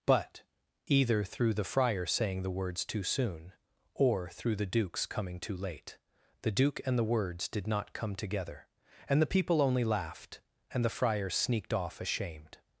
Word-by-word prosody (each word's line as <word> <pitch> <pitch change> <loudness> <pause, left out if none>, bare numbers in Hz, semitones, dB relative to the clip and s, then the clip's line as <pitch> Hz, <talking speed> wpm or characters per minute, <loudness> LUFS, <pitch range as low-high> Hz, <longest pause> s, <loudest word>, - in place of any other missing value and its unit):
But, - - +3 0.5
either 120 -6 +4
through 110 +3 0
the 105 0 -1
friar 115 -5 +1
saying 95 +2 +1
the 95 0 -2
words 90 -1 -2
too 105 -3 -3
soon, 90 -6 -1 0.4
or 115 -10 +2
through 110 +5 -2
the 105 0 -1
Duke's 95 -2 0
coming 90 -4 -5
too 105 0 -5
late, 90 -6 -7 0.4
the 110 - 0
Duke 135 +7 +2
and 130 -1 +2
the 120 - +3
words 100 -6 0
did 105 -2 -5
not 105 -2 -2
come 105 -3 -4
together, 95 -6 -5 0.4
and 140 +2 +4
the 155 - +5
people 175 -3 +3
only 130 -3 +3
laughed, 105 -8 -3 0.3
and 125 - 0
the 115 - +3
friar 105 -5 0
sneaked 115 +2 +1
off 90 -6 -2
ashamed. 80 -2 -4
105 Hz, 175 wpm, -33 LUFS, 90-120 Hz, 0.5 s, the